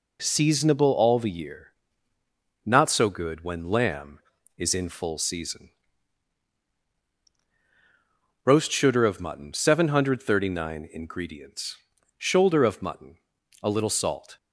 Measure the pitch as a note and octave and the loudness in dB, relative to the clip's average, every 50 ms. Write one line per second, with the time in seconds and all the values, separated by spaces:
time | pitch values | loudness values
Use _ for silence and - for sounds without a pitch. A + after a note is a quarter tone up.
0 | _ _ _ _ - - - - D3+ D3+ D#3 C3+ C#3+ D#3 D3 C3 D3 C#3 B2 C#2+ | _ _ _ _ -6 -4 -2 0 2 2 2 2 2 2 2 4 4 2 4 4
1 | A2 A#2 A#2+ B2 A2+ G#2+ F2+ E2 D#2 C#2+ C#2 C#2+ - _ _ _ _ _ _ _ | 4 4 4 2 0 -4 -6 -6 -10 -12 -14 -18 -20 _ _ _ _ _ _ _
2 | _ _ _ _ _ _ _ _ _ _ _ _ _ G#2 A#2 C#3 D#3 - - - | _ _ _ _ _ _ _ _ _ _ _ _ _ 4 4 4 4 4 2 2
3 | B2 G#2 F2+ - E2+ E2 D#2+ D#2+ E2 F2 F2 E2 E2 E2+ G2+ A#2 B2 G2+ D#2 C#2+ | 2 0 0 -4 -6 -6 -6 -8 -8 -8 -8 -6 -4 -2 0 0 0 0 -2 -6
4 | C#2+ C#2+ C#2+ _ _ _ _ _ _ _ _ - F2+ F2 - F#2 F2+ E2+ - - | -12 -16 -20 _ _ _ _ _ _ _ _ -6 -4 -4 -2 -4 -4 -8 -8 -8
5 | F2+ E2 D#2+ D2+ - - F2+ F2 D#2+ - - - - - _ _ _ _ _ _ | -8 -8 -6 -6 -6 -8 -6 -8 -10 -12 -12 -14 -16 -20 _ _ _ _ _ _
6 | _ _ _ _ _ _ _ _ _ _ _ _ _ _ _ _ _ _ _ _ | _ _ _ _ _ _ _ _ _ _ _ _ _ _ _ _ _ _ _ _
7 | _ _ _ _ _ _ _ _ _ _ _ _ _ _ _ _ _ _ _ _ | _ _ _ _ _ _ _ _ _ _ _ _ _ _ _ _ _ _ _ _
8 | _ _ _ _ _ _ _ _ _ B2+ C#3 D#3 - - - - - C3+ A#2+ B2 | _ _ _ _ _ _ _ _ _ 4 4 4 4 0 -2 2 2 2 4 4
9 | A#2 G#2+ G2 - F2 D#2+ C#2+ C#2 D2 D2 C#2+ - - D#3 D3+ D#3 E3+ D3+ D3 C#3+ | 2 2 0 -2 -10 -10 -10 -12 -14 -12 -8 -2 2 2 4 4 2 2 2 0
10 | C#3 C#3 C3 A#2+ - - G#2+ G2 G2 F#2+ F2+ E2+ D#2+ D#2+ D#2+ D2+ D#2 - - D#2+ | 2 0 -2 -4 0 0 0 0 0 -2 -4 -4 -6 -6 -8 -10 -12 -12 -12 -14
11 | E2 E2 - F2+ F2 E2 D#2 C#2+ C#2 C#2 _ - - - - _ _ _ _ _ | -14 -10 -10 -10 -10 -10 -12 -16 -18 -16 _ -12 -12 -12 -14 _ _ _ _ _
12 | _ _ _ _ - - - F#3 F#3+ F#3+ E3 D3+ B2 A2 F#2+ - F#2+ E2+ - _ | _ _ _ _ -6 0 2 4 4 4 4 4 4 2 2 -2 -8 -8 -8 _
13 | C2 B1+ - _ _ _ _ _ _ _ _ - - G#2+ G#2 A2 G#2+ G#2 - - | -16 -20 -20 _ _ _ _ _ _ _ _ -4 -4 -2 -2 0 -2 -2 -2 -2
14 | - F2 C#2+ - - - - _ _ _ | -2 -2 -4 -4 -12 -20 -20 _ _ _